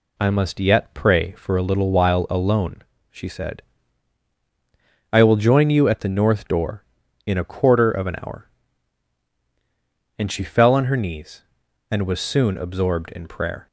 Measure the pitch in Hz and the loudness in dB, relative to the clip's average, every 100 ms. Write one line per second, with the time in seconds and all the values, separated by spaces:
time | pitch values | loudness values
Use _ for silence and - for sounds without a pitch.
0 | _ _ 101 101 92 - 95 107 - - | _ _ -2 0 -2 -2 2 2 0 -2
1 | 107 87 85 - - 95 92 98 95 92 | 2 2 0 -10 -4 -2 0 0 0 2
2 | 90 90 - 92 92 107 87 90 _ _ | 2 0 -2 -2 0 0 -2 -8 _ _
3 | _ - 92 - 78 - _ _ _ _ | _ -14 -12 -8 -10 -10 _ _ _ _
4 | _ _ _ _ _ _ _ _ _ _ | _ _ _ _ _ _ _ _ _ _
5 | _ 113 113 107 110 139 151 147 131 110 | _ 4 6 4 4 4 4 2 2 0
6 | 98 95 110 107 - 85 80 - _ _ | -2 0 0 0 -2 -4 -4 -10 _ _
7 | _ _ - 92 87 - 131 120 113 - | _ _ -4 -4 -4 0 2 4 2 0
8 | 92 85 - - _ _ _ _ _ _ | -6 -8 -12 -14 _ _ _ _ _ _
9 | _ _ _ _ _ _ _ _ _ _ | _ _ _ _ _ _ _ _ _ _
10 | _ - 104 - 95 - 120 135 131 135 | _ -8 -6 -6 -2 4 4 4 0 -2
11 | 98 78 80 - _ _ _ _ _ 107 | -4 -8 -14 -20 _ _ _ _ _ -4
12 | 92 90 - 139 120 92 87 92 92 85 | -2 -4 -2 0 0 -2 -6 -2 -2 -2
13 | 85 - 82 - 82 - - | -6 -14 -16 -8 -8 -8 -16